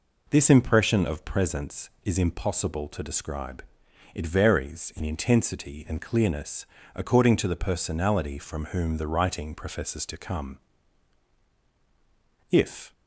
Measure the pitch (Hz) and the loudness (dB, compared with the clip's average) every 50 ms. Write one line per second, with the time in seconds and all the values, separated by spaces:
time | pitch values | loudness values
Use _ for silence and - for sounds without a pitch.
0 | _ _ _ _ _ _ 139 151 - - 147 127 - - 117 110 98 - 117 101 | _ _ _ _ _ _ 2 4 8 8 8 8 8 6 4 4 6 4 2 2
1 | 87 67 78 - _ - - 98 95 85 - 73 71 71 - - - - _ _ | 2 0 -2 -6 _ -4 0 0 0 0 -2 -6 -6 -8 -10 -16 -18 -18 _ _
2 | _ 104 82 92 90 85 82 - - 104 - - - 87 - 78 76 73 - - | _ -2 0 2 2 0 0 -2 -4 -4 -2 -2 -4 -4 -4 -6 -8 -6 -8 -10
3 | 76 76 76 - - - 71 71 67 65 65 - - _ _ _ _ _ _ _ | -8 -6 -6 -6 -6 -6 -6 -6 -8 -8 -10 -14 -18 _ _ _ _ _ _ _
4 | - - - - 82 80 82 95 101 113 101 71 67 71 76 80 - - - - | -20 -12 -8 -6 -6 0 4 6 6 6 6 4 0 -4 -12 -14 -14 -14 -8 -6
5 | 80 78 78 - - - 123 117 110 - - 76 - 76 71 76 76 - 82 80 | -4 -4 -4 -4 2 4 4 4 4 0 -8 -10 -10 -12 -12 -12 -8 -8 -8 -8
6 | - - - 117 113 98 76 73 73 - - - - _ _ - - - _ - | -6 -2 0 2 2 2 0 -2 -6 -10 -14 -14 -16 _ _ -20 -20 -16 _ -10
7 | 92 - - 123 123 120 110 - - 92 85 - - 95 90 82 - - 80 80 | -4 2 4 6 6 6 4 4 2 -2 -2 -2 -2 -2 -2 -2 -4 -4 -2 0
8 | 90 101 107 92 71 73 71 71 - - - 76 78 - - 90 85 80 80 78 | 0 0 0 0 -2 -4 -8 -10 -12 -10 -8 -8 -6 -4 -2 -2 -2 0 -2 -2
9 | 78 78 80 82 92 90 - - 76 78 76 - - - - - 73 - - 78 | -4 -2 0 0 0 0 -2 -6 -8 -10 -10 -10 -10 -10 -8 -8 -8 -8 -8 -10
10 | - - - - - - 92 82 71 67 67 - _ _ _ _ _ _ _ _ | -10 -10 -12 -14 -8 -8 -6 -6 -6 -8 -12 -16 _ _ _ _ _ _ _ _
11 | _ _ _ _ _ _ _ _ _ _ _ _ _ _ _ _ _ _ _ _ | _ _ _ _ _ _ _ _ _ _ _ _ _ _ _ _ _ _ _ _
12 | _ _ _ _ _ _ _ _ _ _ - 156 - - - - - - _ _ | _ _ _ _ _ _ _ _ _ _ 4 4 4 2 -6 -18 -18 -20 _ _
13 | _ | _